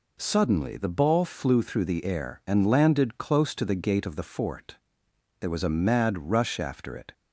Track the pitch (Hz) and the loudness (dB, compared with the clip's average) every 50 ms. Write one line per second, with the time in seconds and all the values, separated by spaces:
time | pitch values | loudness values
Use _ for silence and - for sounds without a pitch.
0 | _ _ _ - - - - 208 208 127 104 80 69 120 - - 98 95 87 92 | _ _ _ -10 -8 0 2 2 4 4 2 0 0 -4 -6 -4 -4 -4 0 2
1 | 143 151 160 175 180 - - - - 127 127 120 113 - - 117 92 82 87 85 | 2 4 4 2 0 -2 -6 -4 2 4 4 4 2 0 -2 -2 0 0 -2 -2
2 | - 95 92 80 67 64 60 - _ - 101 104 98 101 117 143 151 156 151 139 | -2 -2 -4 -4 -4 -6 -10 -12 _ 0 2 2 4 4 4 6 4 4 4 2
3 | 139 117 - - - - 151 143 156 - - - - 98 101 92 - 104 98 98 | 0 0 -2 -12 -4 0 0 0 2 0 -2 -6 -4 -2 -2 -2 0 0 0 0
4 | - 92 78 85 85 - - - 120 87 67 - _ - - _ _ _ _ _ | -2 -4 -8 -8 -10 -8 -6 -6 -4 -4 -6 -10 _ -20 -20 _ _ _ _ _
5 | _ _ _ _ _ _ _ _ - 90 82 85 92 82 78 80 90 104 120 120 | _ _ _ _ _ _ _ _ -6 -4 -4 -2 -2 0 0 2 2 2 2 2
6 | 117 113 101 87 71 78 107 113 120 - - - 82 69 67 - - 69 62 60 | 2 0 -2 -4 -4 0 0 0 0 -2 -4 -6 -6 -6 -8 -10 -12 -12 -12 -12
7 | - - _ _ _ _ | -14 -18 _ _ _ _